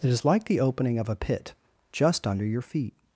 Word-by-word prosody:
It 135 - +2
is 120 +2 +1
like 205 +8 +4
the 200 -6 +2
opening 130 -2 +1
of 115 0 -3
a 110 - -1
pit - - -4 0.4
just 160 +1 +2
under 100 -1 -1
your 115 +3 -2
feet! 140 -5 -5
125 Hz, 230 wpm, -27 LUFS, 115-155 Hz, 0.4 s, like